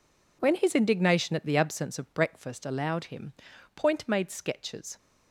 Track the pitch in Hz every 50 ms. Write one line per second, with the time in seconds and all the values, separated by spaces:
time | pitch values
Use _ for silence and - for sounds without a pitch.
0 | _ _ _ _ _ _ _ _ - 277 339 - - 359 - 285 220 196 220 180
1 | 180 180 175 165 - - 165 156 - 151 143 147 156 156 - - 151 139 - -
2 | 131 _ _ - 160 - _ - - 135 147 - - 139 131 135 143 156 165 170
3 | - - 143 - 156 147 - - - - - - - _ _ - - 302 311 -
4 | - - 214 196 185 - - - _ - - _ - - - - - - - _
5 | _ _ _ _ _ _